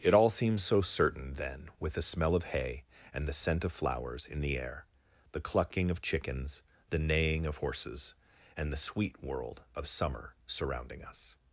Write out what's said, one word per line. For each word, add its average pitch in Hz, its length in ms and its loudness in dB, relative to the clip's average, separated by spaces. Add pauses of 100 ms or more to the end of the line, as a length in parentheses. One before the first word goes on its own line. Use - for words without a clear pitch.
It 90 140 6
all 113 140 8
seemed 110 320 2
so 101 200 4
certain 67 540 2
then, 67 340 -8 (100)
with 78 140 -4
the - 80 0
smell 82 320 4
of 87 120 2
hay 65 400 -4 (280)
and 73 140 -4
the 76 60 0
scent 85 300 2
of 90 80 -2
flowers 62 540 -4
in 73 160 -6
the 71 160 0
air, 64 300 -8 (440)
the - 100 -4
clucking 90 500 2
of 87 100 -2
chickens, 67 640 -4 (260)
the 82 80 0
neighing 78 480 2
of 73 120 -4
horses, - 600 -4 (400)
and 76 160 -4
the 69 60 -2
sweet - 440 -2
world 65 420 -6 (120)
of 78 140 -2
summer - 480 0 (100)
surrounding 64 560 -4
us. - 320 -16 (180)